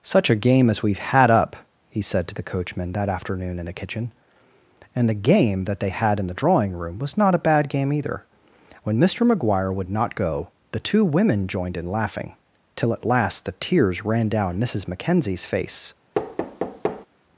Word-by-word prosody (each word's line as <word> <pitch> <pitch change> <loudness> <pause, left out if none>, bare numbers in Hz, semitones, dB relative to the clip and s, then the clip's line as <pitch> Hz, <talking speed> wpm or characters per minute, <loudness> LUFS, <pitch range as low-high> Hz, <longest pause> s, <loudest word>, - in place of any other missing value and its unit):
"Such 190 -7 +4
a - - +6
game 125 +3 +5
as 105 - +1
we've 105 -2 0
had 130 -2 +5
up!" 115 0 +4 0.3
he - - -5
said - - +1
to - - -9
the - - -6
coachman 90 -1 -6
that 100 0 -2
afternoon 90 -1 -5
in 85 - -9
the 85 - -9
kitchen. 115 +4 -7 0.8
And 120 -2 +2
the 110 - +1
game 100 -1 +3
that 100 +1 -4
they 100 - -1
had 105 +2 0
in 100 - -2
the 90 - -6
drawing 135 - +2
room 85 +1 -8
was 140 - -5
not 195 -4 +5
a - - -2
bad 150 -2 +4
game 140 -1 -1
either. 150 0 -4 0.6
When 105 +1 -1
Mister 180 - +4
Maguire 110 - +2
would 95 -1 -5
not 110 +3 -1
go, 80 -4 -3 0.2
the - - -4
two 215 +1 +3
women 165 - +2
joined 90 -1 -5
in 85 - -6
laughing, 105 +1 -4 0.4
till 115 - 0
at - - -10
last 120 -3 +2
the - - -5
tears 90 -1 +1
ran 110 +1 +1
down 100 -5 -1
Missus 110 -4 -2
Mackenzie's 95 - 0
face. - - -1
105 Hz, 190 wpm, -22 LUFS, 95-135 Hz, 0.8 s, a